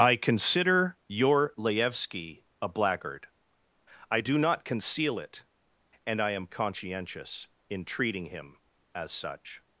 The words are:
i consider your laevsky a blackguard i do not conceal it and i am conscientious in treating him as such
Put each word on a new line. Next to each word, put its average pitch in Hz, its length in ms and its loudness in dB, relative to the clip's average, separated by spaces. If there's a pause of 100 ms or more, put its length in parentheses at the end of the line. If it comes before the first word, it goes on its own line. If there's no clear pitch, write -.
i 123 140 6
consider 180 800 4 (100)
your 139 500 4
laevsky 107 880 -2 (140)
a 104 80 -4
blackguard 87 600 -2 (800)
i 113 100 2
do 123 200 0
not 156 260 2
conceal 123 560 -2
it - 240 -14 (640)
and 110 160 -2
i 104 100 2
am 92 160 -4
conscientious 92 1000 -6 (220)
in 92 160 -6
treating 98 480 -4
him 73 240 -16 (380)
as 82 180 -8
such - 480 -10 (200)